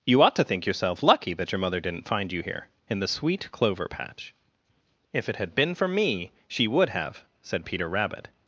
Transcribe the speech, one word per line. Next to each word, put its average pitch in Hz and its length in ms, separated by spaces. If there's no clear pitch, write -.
"You 127 160
ought 180 160
to - 60
think 92 220
yourself 92 380
lucky - 320
that 87 160
your 98 80
mother 92 200
didn't 85 280
find 98 260
you 90 80
here - 280
in 101 100
the 98 80
sweet - 440
clover 98 360
patch. - 460
If 123 160
it 110 60
had 92 200
been 170 200
for 185 140
me 180 440
she - 200
would 143 240
have," 78 340
said 85 240
Peter 87 240
Rabbit. 101 400